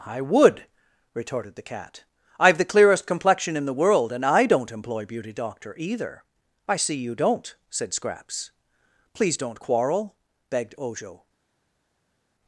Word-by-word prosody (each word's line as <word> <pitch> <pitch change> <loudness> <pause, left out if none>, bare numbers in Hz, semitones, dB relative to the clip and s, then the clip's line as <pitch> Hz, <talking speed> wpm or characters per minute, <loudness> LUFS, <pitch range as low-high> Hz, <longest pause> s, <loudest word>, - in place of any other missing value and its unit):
"I 115 +5 -8
would!" 210 - +5 0.5
retorted - - -8
the - - -14
cat. - - -14 0.4
"I've 185 0 +8
the 185 - +1
clearest 205 -2 +6
complexion 180 -2 +1
in 145 - -4
the 135 - -4
world, 155 - +3
and 125 +2 -5
I 235 - +5
don't 125 - +1
employ 110 -1 -8
beauty 110 -1 -12
doctor, 110 -2 -10
either." 240 - -7 0.4
"I 200 - 0
see 160 -4 0
you 120 -2 -7
don't," 230 - -1
said - - -6
Scraps. - - -6 0.6
"Please 180 - 0
don't 115 -3 -9
quarrel," 185 - -2 0.3
begged 120 -4 -5
Ojo. 120 -6 -11
140 Hz, 145 wpm, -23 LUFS, 120-190 Hz, 0.6 s, I've